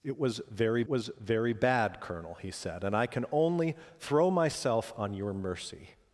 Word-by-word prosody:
"It 135 -2 -5
was 130 -7 0
very 115 +2 +2
was 125 -3 -1
very 115 +2 +1
bad, 115 -3 +2
colonel," 85 -1 -9
he 95 - -10
said, 90 0 -7
"and 100 +2 0
I 120 +3 +3
can 125 0 -3
only 165 +1 +3 0.2
throw 160 +3 +4
myself 125 -10 +1
on 105 -2 -3
your 100 0 -4
mercy." 95 -2 -7
115 Hz, 175 wpm, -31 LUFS, 100-135 Hz, 0.2 s, throw